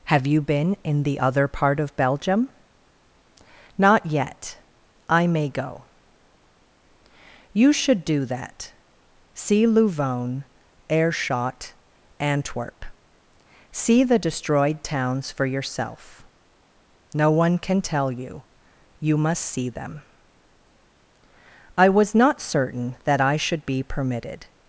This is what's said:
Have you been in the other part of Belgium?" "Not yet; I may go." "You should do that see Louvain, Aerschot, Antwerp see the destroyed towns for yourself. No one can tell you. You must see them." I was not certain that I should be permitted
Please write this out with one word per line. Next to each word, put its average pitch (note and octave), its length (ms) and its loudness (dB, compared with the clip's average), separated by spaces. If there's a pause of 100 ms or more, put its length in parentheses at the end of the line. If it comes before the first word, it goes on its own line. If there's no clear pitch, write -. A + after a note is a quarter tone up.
Have C#3 220 2
you D3+ 140 4
been D3+ 420 0
in D3 200 0
the C#3 160 -2
other C3+ 280 2
part C#3+ 320 0
of D3 160 -6
Belgium?" E3 540 0 (1300)
"Not G3 300 4
yet; - 500 -4 (500)
I E3+ 200 2
may D#3 200 0
go." C3+ 360 -8 (1700)
"You B3 180 6
should A#3+ 320 2
do D3 220 0
that - 460 -10 (640)
see G#3+ 320 2
Louvain, C#3 760 0 (460)
Aerschot, D3+ 840 -2 (460)
Antwerp C#3+ 640 -4 (880)
see A#3+ 320 2
the B3 140 2
destroyed D#3 680 0
towns C3 480 -4
for - 140 -4
yourself. C3 760 -8 (920)
No D3+ 160 2
one E3+ 280 2
can F#3+ 240 0
tell C#3 280 -2
you. B2+ 340 -12 (560)
You D3+ 180 2
must D#3+ 260 -2
see B2+ 240 -6
them." - 340 -12 (1700)
I F#3 140 6
was G3 240 2
not C4 260 4
certain B2+ 640 -4
that C#3+ 160 0
I C3+ 160 2
should D#3 300 -4
be C3+ 180 -4
permitted - 600 -6 (240)